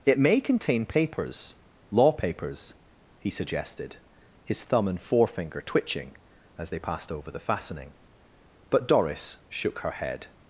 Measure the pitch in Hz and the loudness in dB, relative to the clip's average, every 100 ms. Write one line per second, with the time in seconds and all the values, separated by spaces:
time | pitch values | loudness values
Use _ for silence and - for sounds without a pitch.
0 | - 131 143 240 - 247 - 117 113 156 | 4 6 6 4 2 2 2 0 0 0
1 | 156 - 65 - - - - _ - 101 | 0 -2 -6 -6 -10 -12 -20 _ -2 4
2 | 143 151 90 - 73 69 - - - _ | 4 4 -4 -4 -8 -8 -12 -16 -20 _
3 | _ _ 101 - 156 76 - - 67 - | _ _ -4 -2 -2 -2 -4 -6 -10 -12
4 | _ - - - - 143 - 120 98 90 | _ -20 -20 -20 -2 -2 2 2 2 -4
5 | - 120 113 - 80 73 - - - - | 2 4 4 2 -8 -8 0 0 0 -6
6 | 65 - - - _ - 82 82 - 80 | -6 -18 -20 -20 _ -10 -6 -6 -4 -6
7 | - 78 73 67 - 104 - 78 67 - | -6 -8 -8 -8 -4 -2 -2 -6 -12 -20
8 | _ _ _ _ _ _ - 131 123 139 | _ _ _ _ _ _ 0 0 4 4
9 | 80 76 - - _ - - - - - | 4 0 -4 -4 _ -4 -4 -2 -8 -6
10 | 73 65 - _ | -6 -8 -12 _